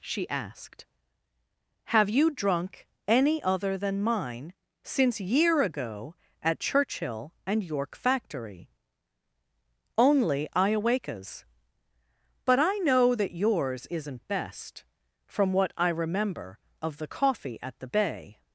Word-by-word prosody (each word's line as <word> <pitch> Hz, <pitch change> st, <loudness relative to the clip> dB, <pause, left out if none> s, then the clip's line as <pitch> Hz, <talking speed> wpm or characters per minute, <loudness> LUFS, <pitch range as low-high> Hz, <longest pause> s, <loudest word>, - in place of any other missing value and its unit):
she -, -, -4 dB
asked. -, -, -7 dB, 1.0 s
"Have 215 Hz, -3 st, +4 dB
you 295 Hz, +9 st, +4 dB
drunk 190 Hz, -, -2 dB, 0.2 s
any 275 Hz, +8 st, +4 dB
other 190 Hz, +1 st, 0 dB
than 200 Hz, 0 st, -2 dB
mine 170 Hz, -, -2 dB, 0.3 s
since 245 Hz, -5 st, +1 dB
year 295 Hz, -, +4 dB
ago 135 Hz, -, -4 dB, 0.3 s
at 165 Hz, 0 st, 0 dB
Churchill 155 Hz, -, -1 dB
and 210 Hz, +2 st, 0 dB
York 145 Hz, -5 st, -5 dB
Factory?" 135 Hz, -, -3 dB, 1.3 s
"Only 235 Hz, -, +4 dB
Iowaka's. 210 Hz, -, 0 dB, 1.0 s
But 255 Hz, 0 st, +5 dB
I 380 Hz, +8 st, +3 dB
know 255 Hz, -7 st, +5 dB
that 205 Hz, -6 st, -2 dB
yours 170 Hz, -, 0 dB
isn't 145 Hz, -7 st, -7 dB
best, -, -, -6 dB, 0.4 s
from 195 Hz, -2 st, 0 dB
what 190 Hz, -1 st, +2 dB
I 175 Hz, +1 st, +3 dB
remember 170 Hz, -, -3 dB, 0.2 s
of 160 Hz, -2 st, -4 dB
the 155 Hz, -1 st, -6 dB
coffee 215 Hz, -, -1 dB
at 130 Hz, -1 st, -9 dB
the 130 Hz, -, -10 dB
bay." 130 Hz, -, -2 dB
195 Hz, 115 wpm, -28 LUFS, 150-245 Hz, 1.3 s, But